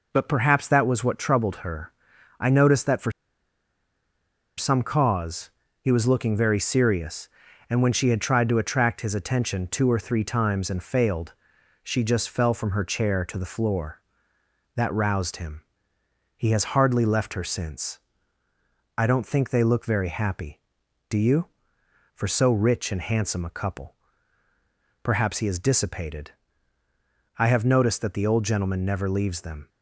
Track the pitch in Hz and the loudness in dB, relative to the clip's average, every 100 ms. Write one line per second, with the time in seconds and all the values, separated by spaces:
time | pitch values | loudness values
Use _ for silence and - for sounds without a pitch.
0 | _ 139 - 135 135 139 - 143 123 123 | _ -2 0 0 2 2 2 2 2 0
1 | 123 - - 131 107 - 90 78 80 _ | -2 -2 0 2 2 -4 -8 -8 -12 _
2 | _ _ _ _ 127 139 143 139 - 127 | _ _ _ _ 2 6 6 4 2 -2
3 | 120 - _ _ _ _ _ _ _ _ | -2 -6 _ _ _ _ _ _ _ _
4 | _ _ _ _ _ - - 131 117 151 | _ _ _ _ _ -8 0 0 2 0
5 | 131 92 82 82 - _ _ _ 131 120 | 2 0 -4 -10 -14 _ _ _ 0 2
6 | 113 131 113 107 110 104 - 131 120 92 | 4 2 0 2 2 2 2 2 4 2
7 | 78 - - _ - - _ 120 123 113 | -4 -12 -18 _ -20 -20 _ 2 2 2
8 | 127 113 - 127 117 117 107 135 117 - | 2 0 2 0 2 0 0 0 0 0
9 | 110 101 - 127 117 95 90 - 127 117 | -4 -4 -2 -2 -2 -4 -4 0 2 2
10 | - 117 104 120 110 98 92 92 - 127 | 0 -2 0 0 0 0 -2 -6 -2 0
11 | 117 85 85 _ _ _ _ _ - 131 | 0 0 -6 _ _ _ _ _ -6 -4
12 | 110 120 - - 120 117 107 98 90 - | 0 0 -2 0 0 0 -2 -2 -4 -2
13 | 107 95 87 92 90 - 110 95 78 - | 0 0 -2 -6 -8 -2 -2 -2 -4 -12
14 | _ _ _ _ _ _ _ - 113 101 | _ _ _ _ _ _ _ -4 -2 0
15 | 104 98 90 - 82 76 _ _ _ _ | 0 0 -2 -6 -12 -12 _ _ _ _
16 | _ _ _ _ 113 110 - 139 135 120 | _ _ _ _ 0 0 0 2 2 2
17 | 113 107 - 95 85 - 80 69 - - | 2 0 -2 -8 -6 -6 -6 -8 -12 -14
18 | _ _ _ _ _ _ _ _ _ - | _ _ _ _ _ _ _ _ _ -2
19 | 113 127 110 143 123 123 117 117 - 107 | 2 2 2 0 2 2 2 2 0 -2
20 | 92 - 107 - 73 - _ _ _ _ | -2 -2 -4 -4 -10 -12 _ _ _ _
21 | _ 107 110 147 - _ _ _ _ _ | _ 0 2 2 0 _ _ _ _ _
22 | _ _ 101 - 127 110 113 120 - 95 | _ _ -6 0 2 4 2 0 -2 -6
23 | 82 113 107 90 85 - 98 78 67 _ | -2 -2 -2 -4 -6 -6 -6 -6 -16 _
24 | _ _ _ _ _ _ _ _ _ _ | _ _ _ _ _ _ _ _ _ _
25 | - 101 107 - 107 90 131 131 95 - | -2 0 -2 -2 -4 0 0 0 -2 -6
26 | 80 76 78 _ _ _ _ _ _ _ | -8 -10 -14 _ _ _ _ _ _ _
27 | _ _ _ - 117 123 120 131 120 - | _ _ _ 0 2 4 4 4 4 0
28 | 110 101 101 113 104 107 95 95 95 98 | -4 -2 0 2 2 0 0 -2 -2 -2
29 | 95 98 101 85 82 76 71 _ | -2 0 -2 -4 -10 -12 -14 _